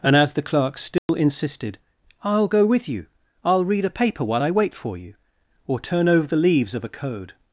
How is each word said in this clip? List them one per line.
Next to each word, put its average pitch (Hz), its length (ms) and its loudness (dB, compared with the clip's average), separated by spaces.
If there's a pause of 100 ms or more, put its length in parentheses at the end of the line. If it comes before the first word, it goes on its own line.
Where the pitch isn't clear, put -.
And 139 120 4
as 147 180 4
the 156 80 -2
clerk 139 360 -2
still - 360 -4
insisted 143 640 -2 (460)
"I'll 208 240 0
go 214 180 4
with 240 240 0
you. 101 160 -6 (400)
I'll 180 200 4
read 196 200 0
a 190 100 -4
paper 233 280 -2
while 113 200 0
I 147 100 0
wait 202 220 0
for 101 240 -8
you, 87 180 -16 (520)
or 127 140 -2
turn 175 260 0
over 165 220 4
the 160 140 0
leaves 143 300 2
of 117 120 -6
a 113 40 -10
'Code. 107 440 -10 (200)